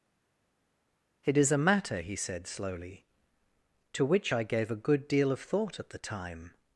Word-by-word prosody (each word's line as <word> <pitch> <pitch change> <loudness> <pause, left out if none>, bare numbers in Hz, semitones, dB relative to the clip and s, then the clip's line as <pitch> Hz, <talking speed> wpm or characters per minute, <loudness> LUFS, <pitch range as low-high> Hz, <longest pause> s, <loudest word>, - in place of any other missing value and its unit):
"It 145 - +1
is 145 -1 +7
a 150 - +4
matter," 195 +6 +3
he 100 - -8
said, 90 -2 -5
slowly, 90 -4 -9 0.9
"to - - +2
which 190 0 +2
I 115 -2 +1
gave 110 +1 -2
a - - -1
good 145 +6 +1
deal 140 -2 +3
of 135 - -1
thought 190 +6 -3
at - - -12
the - - -12
time. 90 -5 -10
120 Hz, 170 wpm, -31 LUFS, 95-145 Hz, 0.9 s, is